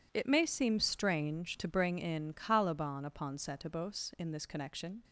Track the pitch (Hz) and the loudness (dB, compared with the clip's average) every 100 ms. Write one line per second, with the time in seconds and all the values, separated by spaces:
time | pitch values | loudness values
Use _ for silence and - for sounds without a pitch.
0 | _ 214 - 294 330 - 247 214 - - | _ -2 4 4 4 2 4 4 2 2
1 | 202 160 151 160 175 - 175 185 180 175 | 2 2 0 -2 -4 -4 0 2 2 0
2 | 170 160 151 156 - 220 190 156 147 139 | -2 -2 -4 -8 4 4 4 0 -2 -2
3 | 147 - 143 139 - 139 160 160 180 - | -6 -6 -6 -4 -6 -6 -4 -4 -4 -6
4 | - - 165 151 - 151 139 - 170 214 | -8 -6 -4 -4 -6 -6 -6 -8 -8 -10
5 | - | -14